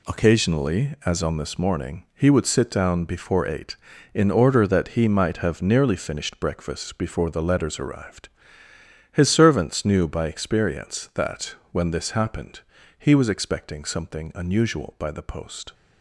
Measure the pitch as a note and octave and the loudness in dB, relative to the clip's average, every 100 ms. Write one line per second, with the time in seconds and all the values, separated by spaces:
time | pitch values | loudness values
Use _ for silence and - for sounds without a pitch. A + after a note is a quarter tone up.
0 | - - A2 A2+ - D#2+ C#2+ F2+ C#3 D#3 | -10 2 4 6 2 -2 -2 -2 -4 -4
1 | - E2+ E2 D#2+ C#2+ - F#2 E2 C2 E2+ | -4 -2 -2 -4 -6 -4 -2 -2 -6 -12
2 | _ _ C#3 C3+ - - A#2 G#2 F#2 F2 | _ _ 4 4 4 0 0 0 0 0
3 | E2+ F2 - F#2 - D#2 - - - - | -4 -8 -2 -2 -2 -6 -10 -20 -20 -20
4 | - - G2+ F#2+ B2+ C3 G2+ F2+ - - | -10 0 2 4 4 4 4 2 2 0
5 | A2+ G2+ F2 - F2 D#2 F2+ B2 C#3 F2+ | 2 4 0 0 -4 -2 2 2 2 0
6 | - D2 - - D#2 - - C2 - - | -4 -8 -8 -4 -6 -6 -10 -10 -12 -8
7 | F2 - E2 D#2+ E2 F2+ D#2 - C2+ C2 | -6 -2 -2 0 -2 -2 -2 -6 -10 -10
8 | - - - _ _ - - - - _ | -16 -20 -20 _ _ -20 -20 -20 -20 _
9 | _ - C#3 - D#3+ B2+ D2+ - G2+ G2 | _ 2 4 6 6 6 -2 -2 2 2
10 | E2 E2 D#2+ - - A2 G#2 - - - | 2 -2 -4 -6 -4 0 0 -4 -10 -12
11 | - - D#2 - - - _ F2+ F2 E2 | -8 -6 -6 -6 -12 -14 _ -2 -2 -2
12 | - A2+ A2 - - - _ _ - _ | -4 -4 -4 -6 -14 -20 _ _ -20 _
13 | - D3 A#2 F#2 - D#2 - D2+ - - | 4 4 4 -2 -4 -6 -6 -12 -8 -8
14 | E2 D#2 D#2 - F2 G2+ A2+ D#2 - _ | -8 -10 -10 -8 -2 0 0 -2 -10 _
15 | D#2 D2+ - - - - - _ _ _ | -8 -8 -12 -12 -12 -16 -16 _ _ _